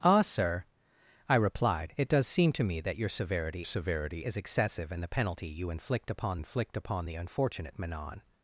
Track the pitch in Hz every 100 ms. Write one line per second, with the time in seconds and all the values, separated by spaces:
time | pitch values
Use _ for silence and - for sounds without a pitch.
0 | 175 208 208 - 87 87 - _ _ _
1 | _ _ - 131 104 - 117 82 80 -
2 | 135 147 131 - 170 - 107 80 87 85
3 | 107 - 92 92 80 87 82 - 85 80
4 | 73 82 - 104 - - 107 - 78 87
5 | 87 - 104 82 82 78 90 80 - 123
6 | - 107 107 85 - 127 110 107 - 95
7 | 85 82 90 - 135 - 78 - 85 80
8 | 76 - _ _